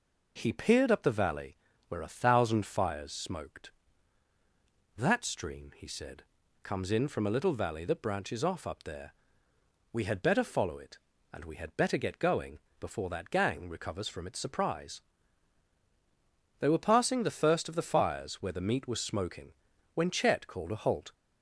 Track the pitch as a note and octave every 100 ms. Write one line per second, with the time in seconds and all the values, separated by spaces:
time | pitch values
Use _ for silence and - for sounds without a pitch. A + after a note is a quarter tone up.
0 | _ _ _ - A#2 - - A#3+ C4 G#3
1 | D3 G#2+ F2+ D2 C2+ - _ _ _ E2+
2 | D#2+ - B2 B2 A#2 A2 G2 - F#2 D2+
3 | D2 - - F2 C#2+ - - _ _ _
4 | _ _ _ _ _ _ _ _ _ -
5 | C#3 A#3+ - - E2 C#2+ C#2+ - - -
6 | D#2 - _ _ _ _ - F#2+ F2+ A2
7 | C3+ - G#2 A#2 F#3+ B2 F2+ D#2 F2 E3+
8 | A2 G2+ F#2 A#2 D#3+ F3 F#2+ D#2 - D2
9 | C#2+ _ _ _ _ _ _ _ _ A#2
10 | G#2 G2+ D#3+ A3 A#3+ C#3 F#2+ C#2 C#2 -
11 | _ _ _ - D#2+ D2 D#2 - F3 -
12 | A2 - E3+ B2+ C2+ D2 _ _ - -
13 | F#2 E2+ E2+ F#3 F#3 G2 F2 E2 F#2 E2+
14 | G#2 - F2 - C3 - F#3+ E2 C#2+ -
15 | _ _ _ _ _ _ _ _ _ _
16 | _ _ _ _ _ _ C#3 D#3+ - A3+
17 | A#3 B3+ F#3 - D#3 E3 - E3 E3+ E3
18 | F#2 C#2 C#2 - F#2+ F2 F#2+ B2+ - -
19 | - G#2 F2 - C#2 _ _ _ _ -
20 | F3 - A#3+ - - - E2 - C#3 E2
21 | - _ _ _